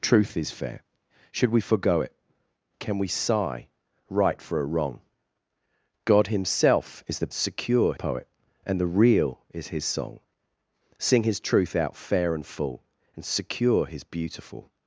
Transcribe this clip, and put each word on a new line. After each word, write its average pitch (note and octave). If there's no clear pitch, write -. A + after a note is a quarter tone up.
Truth G#2+
is D#2
fair; A#1
should A#2
we A2+
forego F#2
it? -
Can G#2
we G2
sigh F2+
right F#2+
for D#2+
a C#2+
wrong? D2
God G#2
Himself G2+
is -
the -
secure G2+
Poet, C2
And F#2+
the F2
Real F#2+
is E2
His D#2
song. A1
Sing A#2+
His G#2+
Truth F#2+
out D#2+
fair F2
and D2+
full, C2+
And D#2+
secure G2
His D2
beautiful. -